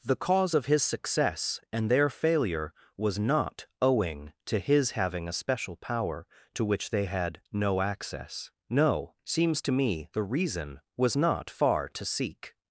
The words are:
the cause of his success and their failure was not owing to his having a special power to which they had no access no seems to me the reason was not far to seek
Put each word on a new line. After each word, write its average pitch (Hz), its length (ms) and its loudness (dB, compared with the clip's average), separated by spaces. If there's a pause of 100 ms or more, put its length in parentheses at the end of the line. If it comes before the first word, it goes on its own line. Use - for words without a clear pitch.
the 127 120 2
cause 185 400 2
of 143 120 2
his 147 160 4
success - 800 -2 (140)
and 110 160 0
their 143 180 6
failure 107 680 0 (220)
was 104 240 0
not 123 460 0 (160)
owing 85 500 2 (140)
to 107 140 0
his 139 320 2
having 87 360 -2
a 85 60 -6
special - 420 -4
power 92 500 -4 (280)
to 117 100 0
which 104 260 0
they 101 160 0
had 87 360 -4 (100)
no 101 300 0
access - 720 -6 (180)
no 120 560 0
seems 165 380 0
to - 80 -2
me 113 420 0
the 107 100 -2
reason 95 580 -4 (160)
was 123 200 2
not 143 320 0
far 85 400 0
to - 160 -10
seek - 500 -4 (160)